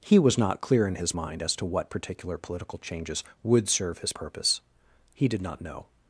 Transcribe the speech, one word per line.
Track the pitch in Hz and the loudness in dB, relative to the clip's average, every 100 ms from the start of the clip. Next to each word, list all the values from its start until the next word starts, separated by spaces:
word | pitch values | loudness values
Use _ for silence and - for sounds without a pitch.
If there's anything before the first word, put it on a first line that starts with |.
He | - 208 | 8 8
was | 139 117 | 8 4
not | 101 - | 0 0
clear | - 127 101 | 2 2 2
in | |
his | 90 85 | 0 -4
mind | 90 73 78 | -4 -6 -6
as | 80 - | -4 -4
to | |
what | 90 90 - | -2 -2 -2
particular | 87 - 92 92 85 | -8 -8 -10 -8 -8
political | - 87 - - | -6 -8 -8 -12
changes | - 85 80 78 - - | -10 -8 -6 -8 -8 -8
would | 110 120 101 | 4 4 4
serve | - 92 82 | -2 -2 -4
his | - | -6
purpose. | - 76 - - - _ _ _ _ _ | -6 -10 -4 -2 -2 _ _ _ _ _
He | - 131 | 0 0
did | 107 | 0
not | 92 78 | -6 -8
know. | 85 65 - _ | -10 -12 -16 _